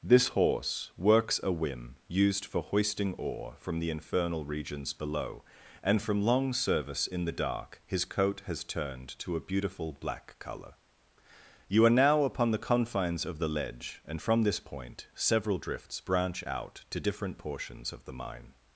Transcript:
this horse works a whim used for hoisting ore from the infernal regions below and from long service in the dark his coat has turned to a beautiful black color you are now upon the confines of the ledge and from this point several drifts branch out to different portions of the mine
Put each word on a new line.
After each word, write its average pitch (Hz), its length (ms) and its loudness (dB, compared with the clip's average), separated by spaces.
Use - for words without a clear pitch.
this 123 260 8
horse 73 680 0
works 110 460 4
a 95 80 0
whim 65 460 -4
used 98 360 2
for 87 200 -4
hoisting 101 520 0
ore 60 440 -6
from 85 180 -4
the 82 140 0
infernal 82 540 -2
regions 73 480 -6
below 71 500 -4
and 104 180 2
from 104 220 0
long 127 300 2
service 76 520 -2
in 90 200 -4
the 82 60 -2
dark 64 540 -6
his 92 180 -2
coat 98 440 0
has 82 160 -4
turned 67 460 -6
to 87 160 -4
a 78 120 -4
beautiful 90 460 -2
black - 460 -8
color 50 340 -10
you 110 180 8
are 117 100 8
now 147 280 6
upon 120 260 2
the 110 80 2
confines 101 680 0
of 82 100 -6
the 80 100 0
ledge 67 600 -4
and 80 120 -6
from 113 220 2
this 104 180 2
point 62 540 -12
several 107 460 0
drifts - 420 -6
branch 90 460 0
out 64 420 -8
to - 100 -4
different 95 380 -4
portions 67 560 -8
of 65 120 -16
the 71 80 -10
mine 58 420 -10